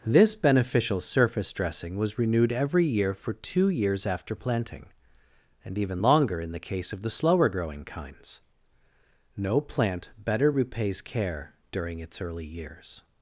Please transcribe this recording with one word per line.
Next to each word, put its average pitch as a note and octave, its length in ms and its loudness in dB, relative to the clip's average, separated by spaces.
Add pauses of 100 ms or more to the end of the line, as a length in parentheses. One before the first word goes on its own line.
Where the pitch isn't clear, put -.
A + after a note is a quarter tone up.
This E3+ 280 6
beneficial B2+ 640 2
surface A2 540 0
dressing F2 420 -4
was G#2 220 -2
renewed A#2 340 4
every C#3+ 340 0
year G2+ 280 0
for A2 200 -6
two - 360 0
years G2+ 380 0
after F#2+ 260 -4
planting, A#2 540 -4 (760)
and F#2+ 140 -6
even F#2 240 -2
longer A2+ 400 4
in E2 140 -6
the E2 80 -8
case F#2 320 -6
of F#2+ 80 -10
the A2 100 -4
slower E3 380 2
growing D#2+ 340 -4
kinds. - 580 -12 (920)
No G2+ 240 0
plant G2+ 580 -2
better A2+ 340 2
repays A#2+ 520 -2
care F2 520 -6 (180)
during E2+ 260 -4
its E2 240 -10
early E2+ 240 -6
years. D#2+ 560 -12 (200)